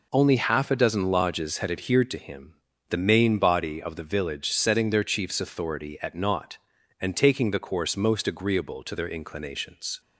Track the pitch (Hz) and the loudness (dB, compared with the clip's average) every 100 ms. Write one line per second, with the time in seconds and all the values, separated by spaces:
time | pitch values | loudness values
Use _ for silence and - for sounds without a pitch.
0 | _ 135 143 127 - 117 135 127 120 104 | _ 4 6 6 4 0 2 2 4 4
1 | 95 92 90 82 78 - 90 87 - 127 | 2 2 2 0 -6 -4 -4 -6 2 2
2 | 127 - - 69 69 _ _ _ _ 87 | 2 -4 -10 -16 -16 _ _ _ _ -2
3 | 98 113 117 107 92 87 82 78 82 80 | 4 6 6 4 4 4 0 -6 -8 -10
4 | 80 101 87 73 - - - 107 110 107 | -2 -2 -2 -4 -4 -2 2 2 2 0
5 | 104 - 92 - 92 - 82 76 76 73 | 0 -4 -4 -6 -6 -6 -6 -6 -8 -10
6 | 80 85 101 90 - - _ _ _ _ | -10 -4 -2 -2 -6 -20 _ _ _ _
7 | 95 90 143 135 113 98 - 92 80 98 | -6 2 2 4 0 0 -2 -4 -2 0
8 | 107 110 - 85 98 92 71 65 - 80 | 0 2 -2 -4 -2 -2 -4 -10 -8 -6
9 | 85 82 76 78 73 - - - - - | -6 -8 -10 -10 -10 -10 -12 -12 -12 -12
10 | _ | _